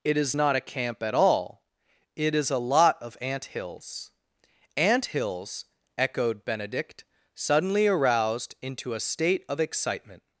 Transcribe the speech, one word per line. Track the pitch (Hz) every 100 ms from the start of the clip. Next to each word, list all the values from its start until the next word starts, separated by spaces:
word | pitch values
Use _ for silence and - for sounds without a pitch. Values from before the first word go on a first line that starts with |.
"It | 151 147
is | 139
not | 143 147
a | 131
camp | - 135 120 117
at | 110
all; | 123 185 110 92 - _ _ _ _ _
it | - 156
is | 151 139
a | 131
lot | 123 143 170 -
of | 120 -
ant | 127 135 -
hills!" | 117 92 85 - - - _ _ _ _ _ _ -
"Ant | 175 247 -
hills!" | 147 110 90 98 - - _ _ -
echoed | 131 - 120 107
Benedict, | 120 110 104 123 - - _ _ _
suddenly | - - 151 185 202 208
aroused | 185 131 117 110 117 - -
into | 131 131 131
a | 113
state | - - 165 190 -
of | 143
excitement. | 156 - 123 98 - 90 _ _